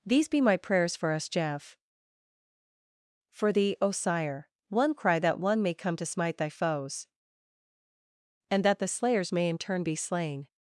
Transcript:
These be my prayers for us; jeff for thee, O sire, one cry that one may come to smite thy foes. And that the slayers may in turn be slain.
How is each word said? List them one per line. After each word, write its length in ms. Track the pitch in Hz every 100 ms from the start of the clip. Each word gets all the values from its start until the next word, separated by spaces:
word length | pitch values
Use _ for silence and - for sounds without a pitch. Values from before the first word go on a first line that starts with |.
These 220 | 190 262 311
be 140 | 294
my 160 | 247 185
prayers 380 | - 185 170
for 160 | - 160
us; 180 | 156 -
jeff 480 | 175 156 143 - - _ _ _ _ _ _ _ _ _ _ _ _ _ _ _
for 200 | - 214
thee, 240 | 202 202 -
O 100 | 196
sire, 580 | 196 190 170 151 139 - _ _
one 240 | 202 294
cry 240 | 294 190 165
that 220 | 170 -
one 240 | 185 220
may 100 | 190
come 220 | 165 190
to 100 | 165
smite 320 | 165 - 170 160
thy 120 | 151
foes. 580 | - 170 151 139 - - _ _ _ _ _ _ _ _ _ _ _ _ _ _
And 160 | 196
that 140 | 196 202
the 80 | 185
slayers 440 | - 247 226 180
may 180 | 175 175
in 80 | 165
turn 260 | - 185
be 120 | 160
slain. 520 | 160 - 175 160 139 139 _